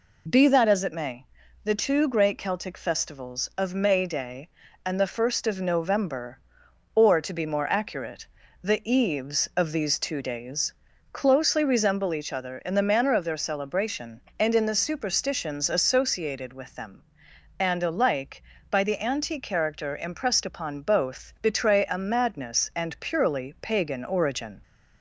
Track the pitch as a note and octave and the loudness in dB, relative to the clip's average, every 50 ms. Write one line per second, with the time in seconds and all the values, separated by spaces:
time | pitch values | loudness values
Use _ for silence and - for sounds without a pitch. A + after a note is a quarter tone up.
0 | _ _ _ _ _ D#3+ D#3+ B3+ C#4 C#4+ B3+ C4 A#3 G#3+ G#3 F#3 F#3 E3+ D#3 E3 | _ _ _ _ _ 4 6 8 8 10 8 8 8 6 6 4 2 -4 -4 -4
1 | D#3 C3+ A#2+ B2 - _ - - - - - - - G#3 G#3+ G#3+ - - C#4 D4 | -4 -4 -6 -8 -16 _ -20 -20 -20 -20 -20 -8 -2 -2 -2 -2 0 0 2 2
2 | D4+ C#4 B3 A3 G3+ G3+ G3 - - G3+ F#3 F3 - F#3+ F3 - - F3+ D#3+ - | 2 2 4 4 4 4 2 -2 -4 -4 -4 -4 -4 -10 -10 -6 -4 -2 -2 -2
3 | - - D3+ C3+ B2+ B2+ B2 B2+ - - - - G3 F#3 F3+ G3 G3 G3+ G3 F#3 | -4 -6 -8 -12 -12 -10 -6 -8 -8 -6 -4 -4 -4 -2 -2 0 2 4 4 2
4 | F#3 F3 D#3+ C#3 B2+ B2 B2+ C3 D#3 _ _ _ - - - _ _ F#3 F#3 F#3+ | 2 -2 -4 -6 -6 -6 -10 -12 -14 _ _ _ -20 -20 -20 _ _ -4 0 2
5 | G3 F#3 - - A3+ A#3+ A#3 - - A3+ G3 F#3+ F#3 F3+ E3+ E3+ E3 F3 G3 A3 | 0 0 2 0 0 0 0 0 -2 -2 -2 -2 0 0 0 0 2 2 0 0
6 | G#3 D#3+ C#3+ B2 A#2+ B2 B2 _ _ _ _ _ - _ _ _ _ _ _ A3 | 0 -2 -4 -6 -6 -10 -12 _ _ _ _ _ -20 _ _ _ _ _ _ 6
7 | A3+ G#3+ F3+ D#3+ D#3 - F3+ E3 D#3+ D#3 D3+ D3 D3 - G3 G#3 G#3+ - - C#3 | 8 8 6 4 2 -2 -4 -4 -2 0 0 -2 0 2 0 0 0 -4 -6 -6
8 | A#2+ A2+ - - - - _ - - - _ _ - F#3 G#3+ - - A3 B3 C4 | -6 -6 -10 -12 -18 -20 _ -20 -20 -20 _ _ -2 0 0 0 0 2 2 4
9 | B3 F#3 D3+ C#3 B2+ C#3 D3 - - - _ F3 F3 D#3 D3+ E3 D3+ D3 C#3+ - | 4 2 0 -2 -4 -4 -4 -4 -4 -2 _ 0 0 0 0 -2 0 0 -2 -4
10 | - - D#3+ C#3+ B2 C3 A#2+ A#2 A#2+ B2+ D3 D3 - - _ _ _ _ _ _ | -4 -4 -4 -4 -4 -4 -6 -6 -8 -8 -6 -4 -6 -6 _ _ _ _ _ _
11 | _ _ - - - C4+ C4 D4 D#4+ - - D#4 D4+ C4+ B3+ A3+ G#3 G3+ G3 G3 | _ _ -10 0 4 4 4 4 4 2 0 2 2 2 2 4 2 2 0 0
12 | G3 F3+ E3 D3+ D3 - D3 C3 B2+ B2+ C3 - - - G3 G3+ G3+ G3+ G#3 A3+ | -2 -2 -2 -4 -4 -6 -6 -6 -6 -8 -12 -8 -6 0 0 2 2 4 2 2
13 | B3 C#4 B3+ G3+ E3 E3+ D#3 D3+ - - D#3 C#3+ C#3+ C3+ D3+ F#3 G#3+ A3 - - | 4 2 2 2 0 -2 -4 -4 -4 -6 -4 -4 -4 -2 -2 -2 -2 -2 -6 -10
14 | A#2+ A#2 A2+ A2+ - - _ - G#3 A3+ A3+ A3 A3 G#3+ G#3+ G#3+ - - D#4 D4+ | -10 -12 -14 -18 -20 -20 _ 0 0 2 4 4 2 2 0 -2 -2 -2 -4 -4
15 | - A3+ - - - C#4 C4+ - - D#3+ D3 D3 F#3 - E3+ F3+ - - - B3+ | -4 -4 -2 -2 -2 -2 -4 -2 -4 -6 -6 -4 -2 0 0 0 0 2 2 2
16 | C4+ B3+ - F#3 E3 D3 C#3 B2+ C3 B2 B2+ C3 B2+ - - - A2+ G2 F#2+ - | 2 0 -2 -4 -4 -6 -6 -6 -10 -10 -10 -12 -14 -12 -10 -10 -10 -10 -12 -20
17 | - _ _ _ - - - - - - - - G3 F#3 F3+ F3 F3 E3+ E3 F#3 | -20 _ _ _ -20 -20 -20 -20 -20 -20 -6 -2 0 0 0 0 0 -2 2 2
18 | B3 A#3+ D#3+ C#3 C3+ - - - - - - - - - - G3 G3 G#3 G#3 - | 2 2 2 0 -4 -8 -16 -20 -20 -20 -20 -20 -8 -2 0 0 2 0 -2 -2
19 | G#3 A#3 C4+ D4 C#4+ - E4 C#4 - - G3+ E3+ D#3 D#3 D3+ - D#3 C#3 C#3+ - | -2 -2 -2 -2 -2 -4 -6 -8 -6 -4 -2 0 0 -2 -4 -6 -6 -6 -6 -6
20 | - F3 F3+ - - B3+ A#3+ - - F3+ - - E3 D3+ C#3+ C#3+ C#3+ - G#3+ F#3 | -8 -10 -8 -4 -2 0 0 0 -2 -4 -8 -6 -6 -6 -6 -4 2 2 4 4
21 | C3+ B2+ C3 - - - - _ - A3 G#3+ - - A3 G3+ G3+ G3+ - F3 F#3 | 4 0 -4 -12 -18 -20 -16 _ -2 -2 0 2 2 4 4 4 2 0 -2 -4
22 | F#3+ G3 A3+ A#3+ B3 A#3 - C#3+ C3 A#2 A#2+ - - - _ E3+ E3+ E3 D#3 - | -2 -2 0 0 0 -2 -2 -6 -10 -4 -4 -4 -4 -4 _ -6 -6 -6 -8 -10
23 | - - - D#4+ B3+ F3 C#3+ C3+ B2+ C3+ D#3 _ - - A3 G#3 E3+ C#3+ C#3 B2 | -8 -4 0 2 2 2 0 -2 -6 -8 -12 _ -6 -2 0 0 0 -2 -4 -6
24 | B2 - F#3 F#3 E3 C#3+ C3 - A#2+ A2 G2 F2 - _ _ _ _ _ _ _ | -4 -2 0 2 2 2 0 -4 -8 -10 -14 -16 -20 _ _ _ _ _ _ _